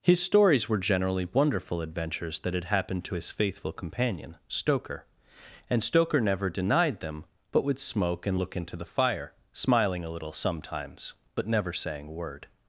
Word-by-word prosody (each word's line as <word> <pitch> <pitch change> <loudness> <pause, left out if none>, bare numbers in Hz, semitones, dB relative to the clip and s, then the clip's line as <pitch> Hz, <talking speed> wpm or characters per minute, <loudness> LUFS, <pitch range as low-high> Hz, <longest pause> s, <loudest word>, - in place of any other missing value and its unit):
His 180 0 +6
stories 190 - +6
were 110 -3 +1
generally 95 -1 +1
wonderful 130 - +1
adventures 80 0 -4
that 90 +3 -3
had 90 - -1
happened 95 -1 -1
to 95 - -5
his 85 - -3
faithful 100 -2 -2
companion, 90 -3 -4
Stoker; - - 0 0.6
and 120 -3 +2
Stoker 165 -2 +4
never 100 -2 +1
denied 100 - +2
them, 75 -1 -7 0.3
but - - +3
would 140 -2 0
smoke 90 -9 +1
and 95 -2 0
look 95 0 -3
into 85 -1 -5
the 85 - -8
fire, 125 +6 0 0.2
smiling 90 -4 +2
a 80 - -6
little 80 -2 -8
sometimes, 80 0 -3 0.2
but - - -2
never 105 -6 0
saying 75 -3 -4
a 80 - -12
word. 80 -4 -8
95 Hz, 170 wpm, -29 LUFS, 85-115 Hz, 0.6 s, His